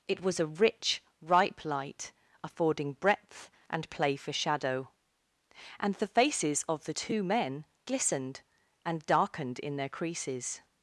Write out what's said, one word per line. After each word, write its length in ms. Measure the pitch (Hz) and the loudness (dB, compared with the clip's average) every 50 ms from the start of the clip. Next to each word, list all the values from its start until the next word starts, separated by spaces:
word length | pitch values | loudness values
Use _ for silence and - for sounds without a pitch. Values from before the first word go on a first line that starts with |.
| _ | _
It 140 | - 196 - | -4 -4 0
was 180 | 165 190 165 - | 0 -2 0 0
a 60 | 165 | -2
rich, 580 | 151 156 160 214 226 - _ - - - - _ _ _ _ | -2 4 4 4 4 4 _ -2 -2 -2 -2 _ _ _ _
ripe 420 | 160 156 180 175 202 - - - - | 2 6 6 6 6 4 0 -6 -4
light, 460 | 156 143 139 135 143 - - - - _ _ _ _ _ _ - | -2 -2 -2 -4 -6 -10 -14 -16 -16 _ _ _ _ _ _ -14
affording 500 | 156 _ - 170 160 147 - 147 143 135 | -12 _ 2 2 2 4 2 -2 -4 -4
breadth 580 | _ - 196 214 - _ _ - - - - _ _ _ _ | _ 4 4 4 2 _ _ -20 -20 -20 -20 _ _ _ _
and 200 | - 165 156 - | -6 -6 -6 -8
play 260 | - - 156 143 139 | -2 0 2 2 2
for 180 | 139 - - 139 | 0 -4 -6 -4
shadow; 580 | - - 165 151 139 143 131 131 131 131 - _ _ _ _ _ _ _ _ _ _ _ _ _ - - - - - | -2 0 0 0 0 0 -2 -2 -2 -4 -8 _ _ _ _ _ _ _ _ _ _ _ _ _ -20 -20 -20 -8 -2
and 160 | - 202 190 | -2 -2 0
the 120 | - 214 | 0 -4
faces 560 | 202 _ 233 254 302 285 - - 151 147 - - | 2 _ 4 4 4 2 0 0 0 0 0 -2
of 180 | - 160 147 - | -2 -4 -4 -4
the 80 | - | -6
two 320 | 156 - - - 226 214 | -6 -6 -4 -2 -2 -2
men 440 | 190 175 202 240 220 131 135 147 156 _ _ _ _ | 0 0 0 0 0 -2 -6 -8 -10 _ _ _ _
glistened, 560 | - 262 262 - - 175 139 131 131 131 - _ _ _ _ _ _ _ _ _ | -4 -2 0 0 0 0 0 -2 -6 -8 -12 _ _ _ _ _ _ _ _ _
and 200 | 170 165 160 - | -4 -4 -4 2
darkened 520 | - 165 156 190 202 - - 143 123 123 - | 2 4 4 4 2 -2 -6 -6 -6 -6 -6
in 180 | - 147 143 | -6 -6 -4
their 120 | 139 135 135 | -4 -4 -6
creases. 720 | - - 175 165 170 - - 143 131 123 123 - - - _ _ _ _ | -4 -6 -6 -6 -4 -6 -6 -6 -6 -6 -6 -8 -10 -10 _ _ _ _